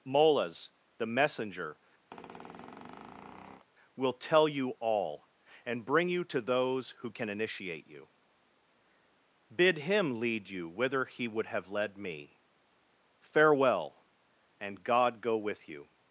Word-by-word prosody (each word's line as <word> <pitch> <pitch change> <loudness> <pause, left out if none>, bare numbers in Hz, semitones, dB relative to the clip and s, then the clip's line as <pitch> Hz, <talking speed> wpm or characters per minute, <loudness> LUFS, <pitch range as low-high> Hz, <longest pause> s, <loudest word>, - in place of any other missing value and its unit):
Molas, 140 - +3 0.3
the - - -3
messenger, 115 - -1 2.2
will 130 -1 0
tell 155 +5 +4
you 135 -4 -3
all 110 -2 -2 0.4
and 120 -1 -5
bring 160 +6 +3
you 180 0 -1
to - - -2
those 130 0 -1
who 120 - -9
can 105 +1 -6
initiate 110 +2 -6
you. - - -20 1.5
Bid 180 -3 +5
him 175 - +1
lead 110 -4 -2
you 90 -4 -8
whither 130 +6 0
he 120 - -6
would 110 0 -4
have 95 -2 -5
led 105 0 -4
me. 75 -8 -11 0.8
Farewell, 150 -3 +4 0.5
and 100 -2 -10
God 120 -2 +3
go 115 0 0
with 105 -1 -6
you. 70 - -15
120 Hz, 120 wpm, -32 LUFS, 105-140 Hz, 2.2 s, Bid